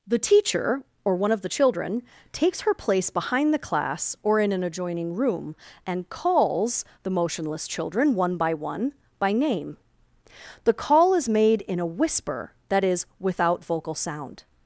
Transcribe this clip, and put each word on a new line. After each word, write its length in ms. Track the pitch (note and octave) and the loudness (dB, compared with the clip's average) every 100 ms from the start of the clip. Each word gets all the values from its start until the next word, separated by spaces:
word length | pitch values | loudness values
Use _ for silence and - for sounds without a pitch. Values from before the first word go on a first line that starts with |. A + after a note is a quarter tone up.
| - | 0
The 120 | A#3 | -2
teacher, 640 | - G#4 - E3+ - C4+ - _ | 6 6 6 -2 -2 -2 -6 _
or 100 | G3+ | -2
one 160 | F3+ G3+ | 0 2
of 100 | A3 | 0
the 80 | F3+ | -2
children, 540 | - C4+ E3+ D#3+ A3+ - - _ | 2 2 2 -4 -6 -8 -20 _
takes 300 | - F4 - | 0 0 2
her 120 | - | -2
place 360 | - - F#3+ F#3 | -2 0 0 0
behind 440 | F3+ - B3+ D4+ | -4 -2 0 2
the 60 | D4+ | 0
class 560 | - D#3 C#3+ D3+ - - | -2 -2 -2 -6 -8 -4
or 160 | G#3 G#3+ | 0 2
in 120 | G#3 | 2
an 120 | F#3+ | 0
adjoining 500 | F3+ E3+ F3 E3+ E3+ | -4 -4 -6 -4 -4
room, 420 | F3 C4 F3 D3 D#3+ - - | -2 -2 -2 -8 -14 -20 -14
and 240 | - F3+ F3 | -8 -6 -8
"calls" 760 | - F4 F4 F3+ D#3 A3+ A#3 - _ | -4 0 2 2 2 -2 -4 -10 _
the 80 | F#3+ | -4
motionless 560 | F#3 E3+ - D#3 D#3 - | -2 -2 -2 -6 -8 -8
children, 480 | - E3 G3+ D4 | -6 -4 0 2
one 220 | G3 F3+ F3 | 2 0 0
by 160 | E3 | -2
one, 400 | D#3+ D3+ D3+ C4 - _ _ | -2 -4 -4 -4 -6 _ _
by 140 | G3 | 0
name; 440 | G#3+ D4+ F#3+ C#3+ D3 _ _ _ _ _ - - - | 2 0 -2 -6 -14 _ _ _ _ _ -20 -20 -2
the 80 | - | 0
call 420 | - - D4+ F4+ | 0 4 6 6
is 120 | F#4 A#3+ | 4 2
made 320 | G#3+ A3 A3 | 4 4 2
in 160 | - F3 | 0 -4
a 80 | E3+ | -4
whisper, 680 | E3+ D#4+ - - C3 E2+ _ _ | 0 0 0 -6 -6 -8 _ _
that 160 | G3 | 0
is, 200 | F#3+ F3+ - _ | 2 0 -4 _
without 460 | F#3 F3+ E3+ F3 | -4 0 0 0
vocal 300 | - E3 D#3+ | -2 -4 -4
sound. 480 | D#3 E3+ D3+ C#3 - _ _ | -8 -8 -8 -10 -14 _ _